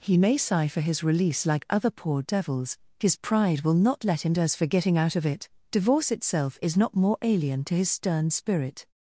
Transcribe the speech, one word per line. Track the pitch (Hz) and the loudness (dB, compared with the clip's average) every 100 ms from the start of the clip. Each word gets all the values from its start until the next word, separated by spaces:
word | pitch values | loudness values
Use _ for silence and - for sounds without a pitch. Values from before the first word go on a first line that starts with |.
He | - 175 | 2 2
may | 190 | 4
sigh | 285 - 175 151 | 0 0 0 0
for | - | -2
his | 156 156 | -4 -2
release | 160 165 185 139 | 0 0 0 0
like | 165 151 - | -2 -2 0
other | 202 233 | -2 -2
poor | - 165 143 | -4 -4 -4
devils; | 139 202 175 131 127 - - _ | -2 -4 -2 -4 -6 -10 -16 _
his | 202 - | 0 0
pride | - 220 202 151 | 0 2 2 2
will | 156 | 2
not | 165 220 - | 4 2 2
let | 214 165 | -2 -2
him | 165 170 | 0 0
as | 165 | 0
for | - | 0
'getting | 156 185 180 170 | 0 0 2 2
out | 160 175 | 2 0
of | |
it,' | 151 139 - - _ | -2 -4 -10 -20 _
divorce | 214 196 294 - | -2 2 0 0
itself | 233 - 165 139 - | -4 -2 -2 -2 -2
is | 175 170 | 0 2
not | 214 | 2
more | 190 190 214 | 2 0 0
alien | 233 202 147 135 | 0 0 0 -4
to | 147 | -2
his | 175 185 | -2 -2
stern | - 190 160 160 | -2 -2 0 -2
spirit. | - - 175 131 - - _ | -2 -2 -2 -4 -10 -20 _